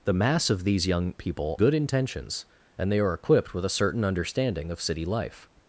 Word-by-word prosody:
The 100 - +2
mass 130 - +3
of 100 -5 0
these 100 -2 +2
young 90 -1 0
people 75 +3 -5
good 145 - +5
intentions 135 -4 -2 0.3
and 95 - -1
they 105 0 +2
are 100 -4 +2
equipped - - +3
with 90 +2 -3
a - - -1
certain 105 +2 +1
understanding 95 +1 -2
of 85 - -8
city 80 -1 -2
life. 90 - -5
95 Hz, 200 wpm, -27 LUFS, 90-120 Hz, 0.3 s, good